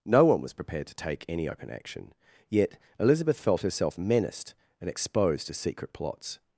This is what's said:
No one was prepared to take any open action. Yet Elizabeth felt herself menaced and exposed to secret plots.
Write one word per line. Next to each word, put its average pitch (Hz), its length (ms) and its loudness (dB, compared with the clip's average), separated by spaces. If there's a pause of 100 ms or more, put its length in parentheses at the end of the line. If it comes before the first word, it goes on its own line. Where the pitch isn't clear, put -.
No 127 200 8
one 113 160 4
was 64 120 -10
prepared - 340 -8
to - 80 -20
take 78 320 -6
any 82 200 -4
open - 260 -8
action. - 420 -14 (360)
Yet 104 300 2 (200)
Elizabeth 156 400 2
felt 92 240 2
herself 90 360 -2
menaced 101 560 -2 (260)
and 87 80 -6
exposed 85 580 -2
to 78 60 -12
secret - 400 -6
plots. - 460 -10 (180)